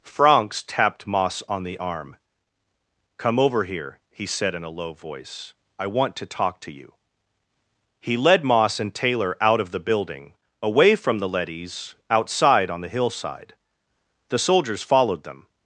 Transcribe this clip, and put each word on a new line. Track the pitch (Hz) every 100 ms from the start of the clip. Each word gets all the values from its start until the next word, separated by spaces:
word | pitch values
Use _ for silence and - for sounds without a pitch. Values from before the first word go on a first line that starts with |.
Franks | - - 147 139 107 -
tapped | - - 107 - -
Moss | 101 92 - -
on | 98
the | 92 90
arm. | 90 82 71 - _ _ _ _ _ _ _ _ _ -
"Come | 120 120
over | 139 120
here," | 92 90 69 - _
he | -
said | 101 - 98
in | 85
a | 82
low | 82 85
voice. | 76 80 69 - - - _ _ -
"I | 98
want | 113 135 -
to |
talk | 95 - 95 -
to | -
you." | 69 62 _ _ _ _ _ _ _ _ _ _ _
He | - 120
led | 147 190
Moss | 139 117 107 -
and | 107
Taylor | - 127 120 95 -
out | 110 113
of | 90
the | 92
building, | 85 110 87 69 69 _ _ _
away | 110 110 190
from | 214 - 110
the | 95
leadys, | 92 82 82 87 - - - _
outside | 113 113 - 151 117 92
on | 87
the | 87
hillside. | 120 123 - 80 67 - _ _ _ _ _ _ _ _
The | 123
soldiers | - 185 131 101
followed | - 131 120 85
them. | 76 67 _ _